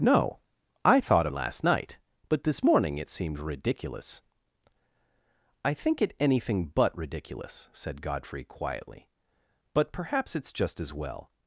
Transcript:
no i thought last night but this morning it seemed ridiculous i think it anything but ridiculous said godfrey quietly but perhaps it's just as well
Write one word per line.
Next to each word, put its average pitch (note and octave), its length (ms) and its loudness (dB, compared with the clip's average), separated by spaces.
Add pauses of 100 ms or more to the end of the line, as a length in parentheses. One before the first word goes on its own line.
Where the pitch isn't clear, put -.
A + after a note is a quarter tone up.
no D#3 360 2 (440)
i A#3 160 6
thought E2+ 340 4
last C#2 320 -4
night - 340 0 (300)
but - 160 0
this D3+ 180 2
morning G#2 340 4
it D2 120 -6
seemed D#2 320 -4
ridiculous D2 840 -4 (1400)
i C#3+ 100 0
think D#4 260 0
it - 200 0
anything A#2+ 460 2
but A2+ 300 2
ridiculous - 760 -8
said C#2+ 280 -8
godfrey C#2+ 440 -6
quietly A1+ 640 -10 (640)
but D3+ 180 2
perhaps - 460 -4
it's - 160 -4
just - 260 -2
as D2 140 -6
well C#2+ 400 -8 (140)